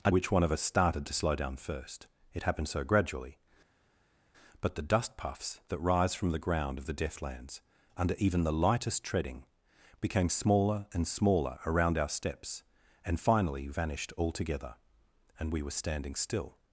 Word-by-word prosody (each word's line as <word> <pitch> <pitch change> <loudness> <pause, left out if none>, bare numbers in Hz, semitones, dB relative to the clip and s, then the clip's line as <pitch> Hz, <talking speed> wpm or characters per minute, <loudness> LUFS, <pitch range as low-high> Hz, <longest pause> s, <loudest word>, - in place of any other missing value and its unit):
I - - +6
which 90 -1 +3
one 95 -4 +6
of 80 - +2
us 80 - +1
started 75 -1 +3
to - - -6
slow - - +3
down 65 -2 -4
first, 70 - -9 0.3
it - - -5
happened 75 - -1
so - - -2
gradually, 85 -11 +1 1.2
but - - -2
the - - -4
dust 75 - +1
puffs - - -7
that - - -2
rise 90 +2 +3
from 90 -5 0
the 80 - -2
ground 75 -5 -1
of 70 - -10
the - - -4
Deathlands 65 -2 -6 0.3
under 90 0 +1
even 90 -4 +3
the 80 - +1
lightest 115 +9 +2
treading 65 0 -3 0.6
became 90 -2 +2
smaller 100 +2 +3
and 85 -3 -1
smaller 85 - +2
around 85 0 +3
our 75 -1 0
steps 75 - -4 0.4
and 85 - 0
finally 80 -9 +2
vanished 75 0 -4
altogether, 85 -1 -3 0.6
and 80 0 -4
we 80 -3 -1
were 70 - -7
standing 70 -2 -4
still. - - -2
80 Hz, 170 wpm, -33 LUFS, 70-90 Hz, 1.2 s, I